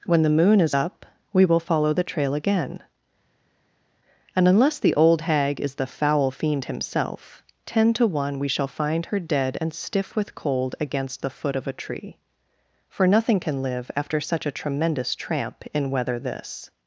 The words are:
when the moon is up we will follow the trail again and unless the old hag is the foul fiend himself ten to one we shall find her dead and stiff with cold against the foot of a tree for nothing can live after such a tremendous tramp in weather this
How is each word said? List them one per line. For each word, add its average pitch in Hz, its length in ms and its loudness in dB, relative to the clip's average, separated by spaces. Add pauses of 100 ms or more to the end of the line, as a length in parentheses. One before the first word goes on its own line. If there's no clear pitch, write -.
when 165 180 4
the 156 60 4
moon 175 300 6
is 160 160 2
up 139 320 -2 (280)
we 190 120 6
will 170 140 4
follow 151 340 0
the 175 120 0
trail 139 280 -2
again 151 500 -2 (1500)
and 180 120 6
unless 226 320 4
the - 160 2
old 160 260 4
hag 147 400 0
is 139 160 -4
the 131 100 -2
foul 147 460 0
fiend 147 340 -2
himself - 800 -6 (220)
ten 226 280 2
to 233 120 2
one 143 340 -2
we 139 80 -2
shall 135 200 -2
find 156 380 -2
her 202 140 -4
dead 139 400 0
and 160 140 -2
stiff - 400 -6
with - 220 -4
cold 131 440 -2
against 135 400 -4
the 139 100 -4
foot 139 260 -4
of 131 100 -4
a 135 60 -4
tree - 460 -10 (680)
for 185 200 2
nothing 214 320 4
can 143 200 -2
live 127 360 -4
after 147 240 -2
such - 260 -4
a 143 60 -2
tremendous 143 640 -2
tramp 123 480 -6 (100)
in 143 160 0
weather 123 300 -2
this - 500 -10 (160)